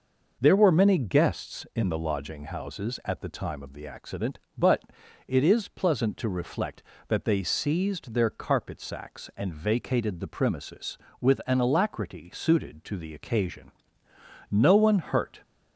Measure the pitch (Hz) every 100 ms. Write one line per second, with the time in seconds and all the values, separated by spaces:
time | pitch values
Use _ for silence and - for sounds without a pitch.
0 | _ _ _ _ 131 196 208 160 202 185
1 | 107 139 160 - - - - - 98 80
2 | 80 73 71 76 73 87 69 - 104 123
3 | - 92 80 - 90 73 69 71 76 65
4 | - 90 117 - _ - 175 143 _ -
5 | - - - 131 147 233 190 - 175 143
6 | 110 90 113 90 85 - 78 - _ -
7 | _ 104 - 101 92 - 147 165 196 190
8 | - 113 117 - - 131 - - - -
9 | - - - - 98 76 90 117 - 127
10 | 107 90 92 - 127 76 - - - -
11 | - _ 123 139 - 131 123 151 214 -
12 | 95 85 82 - - 165 76 76 - 95
13 | 80 76 - 113 90 - - _ _ _
14 | _ _ - - - 101 139 202 214 208
15 | - 123 - - _ _ _